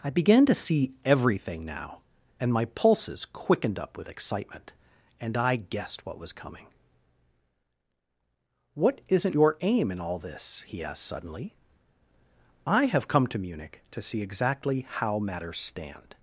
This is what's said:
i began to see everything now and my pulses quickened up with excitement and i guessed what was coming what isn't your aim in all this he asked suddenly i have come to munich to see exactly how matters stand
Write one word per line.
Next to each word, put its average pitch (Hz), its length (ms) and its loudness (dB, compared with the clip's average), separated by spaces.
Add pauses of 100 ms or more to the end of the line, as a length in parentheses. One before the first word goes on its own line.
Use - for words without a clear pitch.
i - 60 -4
began 202 380 6
to 254 80 6
see 143 380 4 (120)
everything 117 580 2
now 73 380 -10 (380)
and 123 120 0
my 117 140 2
pulses - 600 2
quickened - 520 0
up - 200 -10
with - 120 -12
excitement - 640 -4 (460)
and 117 180 -4
i 127 180 2
guessed 101 500 -8
what - 120 -10
was 82 160 -12
coming - 340 -16 (2000)
what 208 360 0
isn't 185 260 2
your 151 280 6
aim 185 300 0
in 90 80 -6
all 87 200 -4
this 85 480 -8
he 82 180 -8
asked 73 180 -6
suddenly 87 520 -8 (1080)
i 220 200 2
have 185 220 0
come 131 220 4
to 107 100 -4
munich 82 520 -10
to 110 100 -8
see 107 200 -2
exactly 127 680 -2
how 107 300 -4
matters 87 400 -6
stand - 640 -10